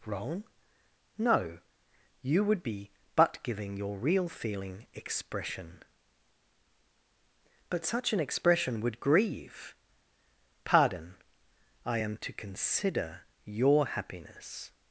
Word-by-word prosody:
Wrong? 120 - -5 0.7
No; 95 - +2 0.6
you 155 +10 +3
would 210 -3 +2
be 100 -5 -6 0.2
but 165 +1 +6
giving 105 -5 -5
your 100 0 -4
real 175 - +2
feeling 100 - -7
expression. 85 +1 -5 1.9
But 170 -2 -2
such 235 +5 0
an 205 - +2
expression 155 -5 +2
would 120 0 -2
grieve 175 - +1 0.9
Pardon; 90 +1 +4 0.7
I 115 - 0
am 105 -1 -2
to - - -6
consider 100 -3 -1 0.2
your 135 +7 +4
happiness." - - -8
120 Hz, 95 wpm, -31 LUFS, -, 1.9 s, but